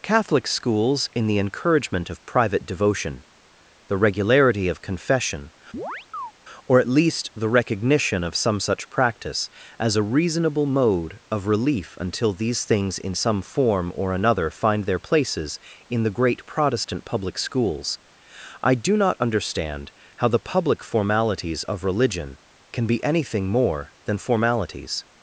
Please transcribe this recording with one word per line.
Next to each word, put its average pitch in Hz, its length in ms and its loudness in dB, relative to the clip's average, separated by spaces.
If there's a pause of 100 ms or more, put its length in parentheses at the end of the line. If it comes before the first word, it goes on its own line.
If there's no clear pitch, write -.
Catholic 202 440 2
schools 120 680 0
in 113 120 0
the 104 100 2
encouragement 101 720 0
of - 160 -10
private 107 400 2
devotion, 90 580 0 (640)
the 98 100 -2
regularity 104 680 4
of 82 140 -2
Confession, 87 720 -4 (1120)
or 127 140 6
at 113 80 2
least 151 460 0
the 110 140 -4
recognition 117 800 2
of 82 100 -6
some 104 240 0
such - 300 -2
practice - 580 -2 (320)
as 113 160 0
a 107 80 4
reasonable 151 600 0
mode 104 560 2 (100)
of 101 160 -2
relief 107 540 0
until 95 320 -2
these 113 320 -2
things 98 320 0
in 95 160 -6
some 104 280 0
form 98 540 0
or 95 160 -2
another 92 380 2
find 107 340 0
their 92 160 0
places 117 600 -2 (300)
in 117 140 0
the 110 80 0
great 120 340 0
Protestant 127 600 -2
public 95 320 -4
schools, 90 600 -2 (640)
I 131 140 2
do 185 220 0
not 190 200 2
understand 82 760 -4 (240)
how 120 100 0
the 110 120 2
public 160 440 0
formalities 104 800 0
of 92 220 -6
religion 92 560 -2 (320)
can 117 160 -2
be 117 160 0
anything 131 440 0
more 95 460 0 (120)
than 107 120 -2
formalities. 113 880 -2 (160)